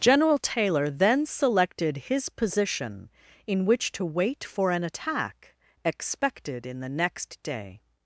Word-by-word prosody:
General 285 +4 +7
Taylor 180 - +2
then 215 - +4
selected 180 - +1
his 265 0 +1
position 145 - -2 0.3
in 190 -3 0
which 235 +3 +4
to 195 - -5
wait 180 - -1
for 190 -2 0
an 175 0 0
attack 240 - -4 0.3
expected 145 - -2
in 125 0 -8
the 130 0 -7
next 170 +6 -2
day. 105 -9 -8
185 Hz, 135 wpm, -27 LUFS, 145-240 Hz, 0.3 s, General